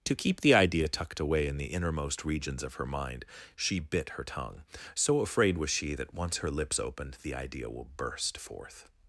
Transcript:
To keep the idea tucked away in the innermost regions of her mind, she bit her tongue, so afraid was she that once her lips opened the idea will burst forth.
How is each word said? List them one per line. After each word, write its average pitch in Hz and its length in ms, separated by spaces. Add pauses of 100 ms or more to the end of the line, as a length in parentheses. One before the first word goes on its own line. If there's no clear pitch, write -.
To 139 100
keep - 260
the 143 140
idea 85 320
tucked - 320
away 76 280
in 71 100
the 71 160
innermost 80 520
regions 69 380
of 64 120
her 65 120
mind, 65 360 (320)
she - 240
bit 80 300
her - 140
tongue, 57 420 (320)
so 147 260
afraid 101 380
was 76 120
she 73 240
that - 200
once 85 240
her 78 140
lips 73 280
opened 65 440
the 73 100
idea 64 360
will 60 200
burst 65 480
forth. - 560 (180)